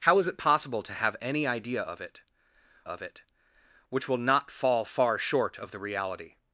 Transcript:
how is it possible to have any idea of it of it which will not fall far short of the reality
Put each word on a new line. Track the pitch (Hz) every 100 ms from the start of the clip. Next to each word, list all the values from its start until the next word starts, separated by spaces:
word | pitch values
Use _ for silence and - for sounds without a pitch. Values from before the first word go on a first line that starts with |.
how | - 190
is | 175
it | -
possible | 156 147 139 113
to | 98
have | - 110 -
any | 120 147
idea | 139 120 107 120
of | 82 87
it | 90 - _ _ _ _ _ _
of | - 87
it | 95 - _ _ _ _ _ _ _
which | 131 -
will | 123
not | 123 139 -
fall | - 131 117
far | 107 - 123 107
short | - 139 107 -
of | 101
the | 104
reality | 101 98 98 87 82 _ _